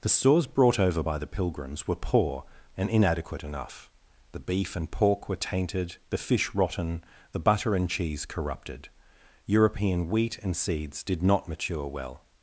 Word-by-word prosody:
The -, -, -1 dB
stores 145 Hz, +3 st, +6 dB
brought 125 Hz, -4 st, +5 dB
over 90 Hz, -4 st, +3 dB
by 75 Hz, -1 st, -2 dB
the 75 Hz, -, -6 dB
Pilgrims 75 Hz, -7 st, -5 dB
were -, -, +1 dB
poor -, -, +1 dB, 0.3 s
and 95 Hz, +3 st, -1 dB
inadequate 95 Hz, -7 st, +2 dB
enough; 75 Hz, -2 st, -10 dB, 0.4 s
the -, -, -9 dB
beef 95 Hz, 0 st, -3 dB
and 80 Hz, -1 st, -4 dB
pork 100 Hz, -1 st, +2 dB
were 95 Hz, -, -2 dB
tainted, 90 Hz, -1 st, -3 dB
the -, -, 0 dB
fish -, -, 0 dB
rotten, 85 Hz, -1 st, -1 dB, 0.3 s
the -, -, -4 dB
butter 105 Hz, +3 st, +3 dB
and 90 Hz, -2 st, 0 dB
cheese 80 Hz, -5 st, -2 dB
corrupted. -, -, -7 dB, 0.5 s
European 100 Hz, -5 st, +3 dB
wheat 110 Hz, +1 st, 0 dB
and 90 Hz, -4 st, -3 dB
seeds 75 Hz, -5 st, -2 dB
did 90 Hz, -4 st, -3 dB
not 95 Hz, -1 st, +3 dB
mature 80 Hz, -2 st, -4 dB
well. 65 Hz, -3 st, -9 dB
90 Hz, 165 wpm, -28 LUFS, 80-100 Hz, 0.5 s, stores